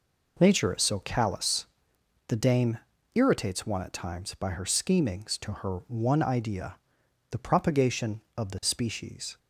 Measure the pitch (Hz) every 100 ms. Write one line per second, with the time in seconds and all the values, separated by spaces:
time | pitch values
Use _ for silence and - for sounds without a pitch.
0 | _ _ _ - 185 190 95 - - 101
1 | - - 107 92 - - - _ _ _
2 | _ _ - 117 131 123 120 113 _ _
3 | _ 226 262 - 104 92 - 95 90 -
4 | 90 87 98 - 95 90 92 - - 185
5 | 131 92 - - - 101 101 92 - 117
6 | 117 147 123 123 110 95 85 - _ _
7 | _ _ _ - - 180 180 139 127 -
8 | 113 107 _ - 101 - - - 117 -
9 | - 98 - -